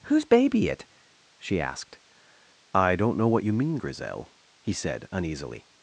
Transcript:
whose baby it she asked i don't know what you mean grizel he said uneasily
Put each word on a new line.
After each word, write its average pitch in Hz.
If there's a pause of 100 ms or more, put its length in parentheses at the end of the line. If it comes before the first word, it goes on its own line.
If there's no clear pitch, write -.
whose 302
baby 240
it - (520)
she -
asked 69 (720)
i 92
don't 101
know 113
what 113
you 107
mean 143
grizel - (300)
he 110
said 71
uneasily 73 (160)